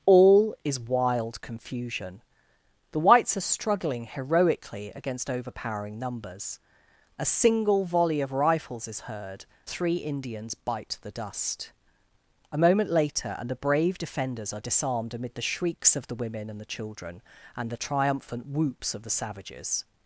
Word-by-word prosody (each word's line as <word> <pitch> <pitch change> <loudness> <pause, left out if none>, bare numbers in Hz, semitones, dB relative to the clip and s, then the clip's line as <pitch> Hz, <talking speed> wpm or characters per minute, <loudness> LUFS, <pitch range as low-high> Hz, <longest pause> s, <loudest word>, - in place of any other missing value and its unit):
All 195 +3 +9
is 140 -3 -1
wild 120 -1 -1
confusion. 115 -4 -7 0.7
The 155 - -2
whites 225 +6 +7
are 190 - -2
struggling 160 - 0
heroically 135 - 0
against 130 0 -5
overpowering 115 -4 -6
numbers. 115 -7 -7 0.6
A - - -3
single 215 -4 +4
volley 170 -3 +2
of 135 -1 -2
rifles 135 -4 0
is 110 -1 -7
heard 105 -4 -10 0.2
three 175 -1 -1
Indians 125 -9 -6
bite - - -5
the - - -11
dust. - - -5 0.8
A 150 - -6
moment 180 +4 +5
later 150 -3 +1
and 120 - -8
the 130 - -3
brave 150 +7 +1
defenders 130 - -5
are 105 - -8
disarmed 120 -2 0
amid 120 +1 -7
the 120 - -9
shrieks 170 +2 +4
of 130 - -9
the 120 - -7
women 110 -2 -6
and 105 -1 -11
the - - -14
children 105 -8 -9 0.3
and 120 -1 -6
the 120 - -5
triumphant 135 -2 -2
whoops 145 -2 -2
of 105 - -11
the 110 - -12
savages. 105 -3 -3
125 Hz, 145 wpm, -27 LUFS, 115-160 Hz, 0.8 s, All